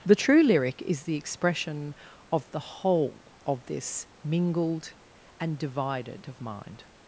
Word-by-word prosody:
The 205 +3 +9
true 285 +8 +7
lyric 150 - +4
is 165 -7 -3
the 160 -1 -2
expression 150 -1 -2 0.4
of 160 -6 -1
the 155 - -6
whole 160 -3 0 0.2
of 135 -3 -3
this 75 -3 -5 0.2
mingled 165 0 -1 0.5
and 160 -2 -3
divided 135 -2 -5
of 130 -1 -15
mind. 110 -3 -12
155 Hz, 135 wpm, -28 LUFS, 135-170 Hz, 0.5 s, The